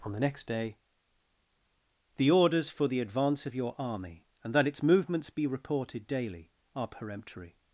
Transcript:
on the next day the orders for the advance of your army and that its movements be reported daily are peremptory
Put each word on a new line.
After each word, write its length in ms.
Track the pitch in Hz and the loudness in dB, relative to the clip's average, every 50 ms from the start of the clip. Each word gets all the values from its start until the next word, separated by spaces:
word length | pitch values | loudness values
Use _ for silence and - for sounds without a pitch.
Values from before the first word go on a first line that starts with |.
| - | -8
on 80 | 110 | -8
the 80 | 101 107 | -2 0
next 280 | 131 143 139 - - | 0 0 -2 -4 -8
day 300 | - 117 113 113 113 101 _ _ _ _ _ _ _ _ _ _ _ _ _ _ _ _ _ _ _ _ _ _ _ _ _ _ _ _ | -4 -4 -2 -4 -4 -8 _ _ _ _ _ _ _ _ _ _ _ _ _ _ _ _ _ _ _ _ _ _ _ _ _ _ _ _
the 120 | - 135 139 | 2 4 6
orders 400 | 170 185 175 165 160 165 156 - | 8 8 6 6 4 2 0 -2
for 180 | - - 147 | -2 0 0
the 120 | 135 127 127 | 0 2 0
advance 460 | 120 101 98 131 139 143 147 143 - | -2 0 0 2 2 2 0 0 -4
of 100 | 139 120 | -8 -4
your 200 | 127 123 120 120 | -4 -4 -4 -4
army 500 | - 135 123 113 98 92 87 82 85 _ _ _ _ - | -6 -4 -4 -4 -4 -6 -10 -12 -16 _ _ _ _ -10
and 100 | 113 117 | 0 2
that 140 | 147 135 | 2 2
its 160 | 143 139 - | 2 0 0
movements 480 | 147 151 180 190 180 - 175 165 151 - | 4 6 6 6 4 0 -4 -4 -4 -6
be 160 | _ 151 151 | _ -2 -2
reported 640 | 139 131 131 - - 151 139 127 - - 117 104 | -2 -2 -6 -4 -4 -2 -2 -2 -4 -8 -12 -8
daily 440 | - 143 131 123 107 90 85 85 _ _ _ _ _ _ | -4 -4 -4 -4 -6 -8 -10 -14 _ _ _ _ _ _
are 140 | 135 117 | -8 -6
peremptory 680 | 107 - - 113 107 104 104 110 - - 92 87 85 _ _ _ _ | -6 -8 -12 -10 -10 -10 -10 -12 -14 -14 -14 -14 -16 _ _ _ _